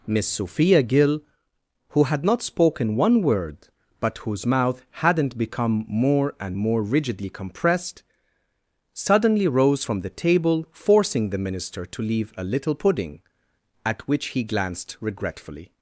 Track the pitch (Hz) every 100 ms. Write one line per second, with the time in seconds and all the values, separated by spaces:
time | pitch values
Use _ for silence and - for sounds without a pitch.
0 | - 110 101 - 92 - 170 175 117 139
1 | 143 151 _ _ _ _ _ _ _ 147
2 | 135 147 170 240 - - 165 - 113 107
3 | 190 240 165 104 80 76 _ _ _ _
4 | 110 - - 104 120 131 127 127 _ -
5 | 160 165 139 120 113 - 117 110 110 107
6 | 131 143 143 - 98 92 107 113 101 143
7 | 135 98 98 - 95 - 170 180 - -
8 | _ _ _ _ _ _ _ _ _ -
9 | - 208 220 214 185 127 135 143 - 104
10 | 90 - 170 175 165 160 165 - - 208
11 | 196 120 104 95 95 92 - - 87 -
12 | 110 113 107 - 95 131 147 151 196 151
13 | 82 73 _ _ _ _ _ _ 110 110
14 | - 143 - 131 104 107 92 92 - -
15 | 110 95 92 - - 76 95 _